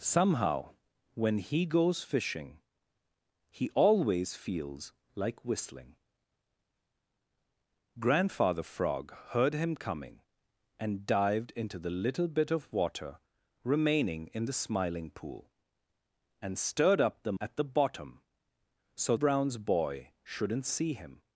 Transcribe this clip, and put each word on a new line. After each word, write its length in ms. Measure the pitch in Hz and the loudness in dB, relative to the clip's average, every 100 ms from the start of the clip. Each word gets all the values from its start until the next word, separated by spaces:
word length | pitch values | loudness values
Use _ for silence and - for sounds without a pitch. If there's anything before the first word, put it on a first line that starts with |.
Somehow, 680 | - 170 196 139 92 69 - _ _ _ _ | 4 4 4 4 2 0 -6 _ _ _ _
when 240 | - 110 107 | 0 0 0
he 300 | 98 151 175 | 0 -2 2
goes 340 | 165 170 170 | 4 2 0
fishing, 560 | - 135 - - 69 76 _ _ _ _ _ _ _ _ _ | -2 -2 -2 -8 -10 -16 _ _ _ _ _ _ _ _ _
he 180 | - 127 | -6 -2
always 600 | - 185 220 123 87 92 | 6 6 6 4 2 0
feels 600 | - - 87 71 71 - _ _ | -6 -4 -4 -4 -10 -14 _ _
like 300 | - 101 117 | -4 -4 -4
whistling. 520 | 120 110 - - 64 - _ _ _ _ _ _ _ _ _ _ _ _ _ _ _ _ _ _ _ 123 | -4 -4 -4 -12 -16 -20 _ _ _ _ _ _ _ _ _ _ _ _ _ _ _ _ _ _ _ -2
Grandfather 640 | 117 156 190 - 98 85 | 2 4 2 2 2 2
Frog 520 | - - 87 69 71 - - | -6 -2 -2 -2 -8 -16 -4
heard 200 | 120 135 | 0 0
him 240 | 151 165 160 | 0 -4 -4
coming 460 | - 78 62 55 _ _ _ _ _ _ | -6 -6 -8 -16 _ _ _ _ _ _
and 260 | 110 101 101 | -4 -4 0
dived 460 | 107 101 107 120 | 2 2 0 -4
into 260 | - 110 92 | -8 -8 -4
the 120 | 85 | -4
little 380 | 90 110 131 175 | -2 -2 0 -2
bit 220 | 151 156 | 0 0
of 220 | 160 - | -2 -2
water 480 | 107 85 - 73 73 _ _ _ _ | 0 0 -2 -10 -12 _ _ _ _
remaining 680 | 120 147 151 151 107 80 80 | -2 2 2 2 0 -2 -6
in 140 | 113 113 | -4 -4
the 80 | |
Smiling 560 | - - 104 90 85 80 | -4 -2 0 0 -2 -8
Pool 400 | - 76 58 - _ _ _ _ _ _ _ _ _ | -10 -12 -12 -16 _ _ _ _ _ _ _ _ _
and 160 | 98 95 | -8 -4
stirred 440 | - - 165 190 | -4 4 4 6
up 200 | 117 - | 4 0
the 120 | 107 98 | -6 -4
at 160 | 107 | -4
the 100 | - | -4
bottom 580 | 143 139 139 - 71 62 _ _ _ _ _ _ _ - | 0 2 0 -2 -14 -16 _ _ _ _ _ _ _ -6
so 180 | - | 0
Brown's 420 | 113 143 139 139 117 | 2 4 2 0 -2
boy 560 | 107 90 76 69 64 _ | 2 2 2 -4 -12 _
shouldn't 440 | - - 101 120 131 | -14 -4 -2 -2 -4
see 260 | - 165 | -4 -4
him. 300 | 117 76 64 _ | -4 -10 -18 _